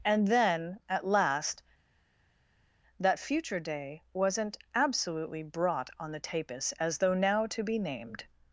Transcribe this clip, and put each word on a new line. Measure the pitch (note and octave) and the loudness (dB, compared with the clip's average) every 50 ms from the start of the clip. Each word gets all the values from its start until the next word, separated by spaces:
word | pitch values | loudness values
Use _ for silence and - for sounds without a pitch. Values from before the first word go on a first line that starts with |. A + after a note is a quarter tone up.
| - | 4
And | G#3 G#3+ G#3+ G#3 | 4 4 4 4
then, | G3 A#3 B3 A#3 G3 E3+ E3 E3 E3+ F#3 A3 _ - | 6 6 6 6 4 4 0 -2 -8 -10 -12 _ -2
at | F#3+ - - | -2 -2 2
last, | F#3+ G3+ G3+ F#3 C#3+ C#3 D3 D#3 - - - - _ _ _ _ _ _ _ _ _ _ _ _ _ _ _ _ _ _ _ _ _ _ _ _ _ _ _ | 2 4 4 4 4 2 0 -2 -4 -6 -8 -14 _ _ _ _ _ _ _ _ _ _ _ _ _ _ _ _ _ _ _ _ _ _ _ _ _ _ _
that | F#3 F#3+ F3+ - | 2 2 2 2
future | - - C#4 D#4+ D#4+ - G#3 F3 | -2 -2 -2 -2 -2 -2 -6 -4
day | D#3+ E3 D3+ D3 C#3+ C#3 D3+ D#3+ _ _ | -4 -4 -6 -6 -8 -10 -12 -16 _ _
wasn't | _ F#3 F#3+ G3 F#3+ A3 G#3+ G#3+ - - - _ - | _ 0 2 2 2 0 -4 -4 -6 -12 -20 _ 0
absolutely | A#3 C#4+ D4 A#3+ - - F3+ E3 D#3+ D#3+ D#3+ D#3+ D#3+ | 2 2 2 2 -2 -4 -2 -4 -4 -4 -4 -6 -8
brought | D#3 D3+ - E3 F3 F3+ D#3+ C3+ B2+ - - - | -8 -6 -2 0 0 2 2 0 -4 -6 -10 -10
on | D#3+ D#3 | -8 -8
the | D3+ D3+ | -8 -8
tapis | - - - E3 D#3 - - - - - | -8 -4 -4 -4 -4 -4 -8 -6 -6 -6
as | - - D#3+ E3 F#3 - | -2 -2 -2 -2 0 2
though | F#3+ F#3 F#3 | 2 2 2
now | F#3 F#3+ G3 G3+ G#3+ A3 | 2 2 2 2 2 0
to | A3+ - - | -2 -4 -4
be | G#3+ G#3+ A3+ A3 | -2 -2 -2 -2
named. | G3 D#3 C3+ A2 A#2 A#2+ - - - - _ _ _ _ | -2 -4 -6 -8 -10 -12 -14 -14 -16 -18 _ _ _ _